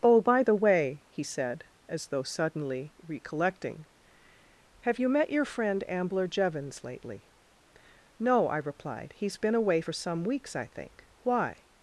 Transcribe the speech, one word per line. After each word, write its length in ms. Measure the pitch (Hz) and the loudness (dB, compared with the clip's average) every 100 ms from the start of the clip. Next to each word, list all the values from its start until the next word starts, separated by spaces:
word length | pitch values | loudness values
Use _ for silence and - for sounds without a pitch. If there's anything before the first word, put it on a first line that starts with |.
"Oh, 180 | 240 233 | 8 8
by 220 | 240 247 | 6 4
the 120 | 247 | 4
way!" 480 | 208 208 180 139 143 _ | 4 6 6 2 -4 _
he 160 | - | -10
said, 420 | 143 - 127 156 - _ - | -8 -4 -4 -4 -12 _ -10
as 200 | 160 - | -10 -4
though 160 | 139 | -4
suddenly 720 | 127 - 160 156 143 131 151 - | -4 -2 -2 -2 -6 -6 -8 -16
recollecting. 800 | 165 147 - 156 180 185 127 - 156 _ _ _ - - _ _ _ _ | -12 -12 -8 0 -2 -2 -10 -10 -18 _ _ _ -20 -20 _ _ _ _
"Have 160 | 240 233 | -4 0
you 80 | 254 | 2
met 200 | 285 320 | 2 2
your 160 | 294 | 0
friend 380 | 277 - 214 196 - | -2 0 0 0 -2
Ambler 400 | 180 180 190 185 | -4 -2 0 -2
Jevons 560 | 196 185 156 139 - | 0 0 0 -8 -12
lately?" 460 | 123 127 120 101 _ _ _ _ _ - - - _ _ | -12 -12 -12 -14 _ _ _ _ _ -20 -20 -20 _ _
"No," 300 | 233 247 156 | 2 4 4
I 100 | 151 | 0
replied. 560 | 147 - 151 110 - | -4 -8 -10 -8 -10
"He's 220 | - 202 - | -6 -6 -2
been 180 | 214 | 0
away 260 | 226 208 165 | 2 4 2
for 140 | 165 | 0
some 320 | 160 180 170 | -8 -6 -4
weeks, 300 | 180 269 - | -2 -4 -6
I 120 | 143 110 | -8 -8
think. 400 | - 67 - - _ | -10 -16 -18 -20 _
Why?" 420 | 247 247 143 - _ _ | -2 0 -2 -6 _ _